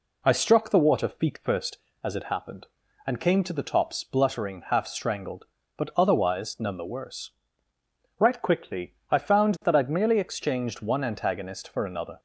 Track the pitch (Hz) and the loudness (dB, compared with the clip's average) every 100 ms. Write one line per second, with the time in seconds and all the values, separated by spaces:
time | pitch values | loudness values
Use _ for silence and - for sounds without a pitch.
0 | _ _ 135 127 - 226 - 190 151 127 | _ _ 0 2 4 4 6 4 4 2
1 | 110 - 160 - - 98 - - _ _ | -2 -2 -4 -2 -2 -2 -2 -14 _ _
2 | 107 95 - 92 - 95 - _ _ _ | -6 -6 -4 -6 -6 -14 -18 _ _ _
3 | - 123 180 190 180 147 - 107 - - | -6 -2 2 2 0 -4 0 0 0 -6
4 | - 131 135 - 101 95 - 120 - - | -4 0 0 0 -6 -8 -2 -2 -2 -6
5 | 123 101 92 92 - _ _ - 151 - | -4 -4 -6 -10 -14 _ _ -8 -2 2
6 | 190 143 90 92 110 - 107 90 87 123 | 4 4 2 0 -6 -6 -6 -4 -8 -8
7 | 127 - - _ _ _ _ _ _ _ | -10 -14 -16 _ _ _ _ _ _ _
8 | _ _ 226 254 - 165 - 95 87 _ | _ _ 2 4 0 0 -2 -8 -8 _
9 | _ 147 - 208 214 185 - 151 131 160 | _ 0 4 4 4 2 2 2 2 0
10 | 220 220 175 - 151 127 123 - 107 135 | 2 2 0 -4 -4 -2 -4 -6 -4 -2
11 | 131 104 104 92 92 95 - - 98 90 | -2 -2 -2 -2 -8 -10 -8 -6 -4 -4
12 | 82 80 | -8 -10